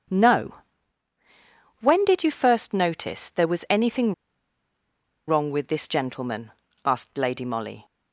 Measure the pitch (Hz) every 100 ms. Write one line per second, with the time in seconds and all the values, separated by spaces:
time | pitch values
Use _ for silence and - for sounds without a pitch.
0 | _ 185 233 170 - - _ _ _ _
1 | _ _ _ _ _ _ _ _ 233 359
2 | 403 370 320 - 254 226 - 196 175 165
3 | - - - - 165 175 - 208 233 -
4 | 233 185 _ _ _ _ _ _ _ _
5 | _ _ - 156 147 143 139 156 - 151
6 | 131 127 123 110 113 _ _ _ 139 127
7 | - - 127 127 123 113 104 107 - _
8 | _